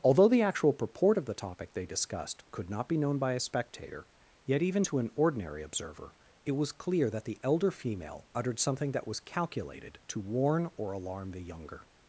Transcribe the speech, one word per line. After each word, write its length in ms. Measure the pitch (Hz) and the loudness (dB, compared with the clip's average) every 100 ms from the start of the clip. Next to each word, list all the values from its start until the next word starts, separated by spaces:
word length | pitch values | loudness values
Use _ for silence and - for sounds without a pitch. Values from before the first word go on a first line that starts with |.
Although 260 | 131 135 208 | 8 8 8
the 120 | 247 | 8
actual 320 | 208 - 151 | 4 4 2
purport 460 | 135 110 - 190 214 | 4 -4 2 4 4
of 60 | |
the 100 | 120 | 0
topic 380 | - 98 87 82 | -6 -8 -8 -8
they 120 | 101 | -8
discussed 580 | 90 92 - 90 78 - - | -4 -4 -4 -4 -6 -10 -10
could 220 | - 85 | -8 -4
not 180 | 104 123 | -4 -2
be 80 | 160 | 0
known 220 | 143 143 | 0 0
by 140 | 131 | 0
a 60 | 127 | -2
spectator, 680 | - 127 - - - 73 - _ - _ | -2 -2 -4 -10 -12 -12 -14 _ -20 _
yet 180 | - 139 | -2 2
even 200 | 180 190 | 2 2
to 140 | 190 139 | 2 0
an 140 | 113 | -2
ordinary 480 | - 165 131 85 76 | 2 2 2 -6 -8
observer, 520 | 78 - 80 76 67 - - _ - | -6 -6 -6 -12 -16 -18 -20 _ -4
it 60 | |
was 200 | 139 143 | -2 -2
clear 380 | - - 180 120 | -4 -2 2 2
that 160 | 107 113 | 0 -6
the 120 | 107 | -4
elder 260 | 131 165 190 | 0 2 2
female 560 | - 123 98 76 76 - | 0 -4 -4 -8 -12 -6
uttered 260 | 120 120 113 | -4 -2 0
something 320 | - 131 143 | -2 0 -2
that 140 | 131 - | -2 -4
was 140 | 107 | -8
calculated 800 | - - 170 - 73 69 60 - - | -6 -4 -4 -4 -8 -10 -14 -16 -10
to 120 | 110 | -8
warn 500 | 98 120 139 160 170 - | -4 0 2 2 -2 -6
or 160 | 104 | -6
alarm 380 | 95 92 95 95 | -6 -6 -8 -8
the 100 | 92 | -10
younger. 440 | 87 82 76 - - _ | -10 -12 -14 -16 -18 _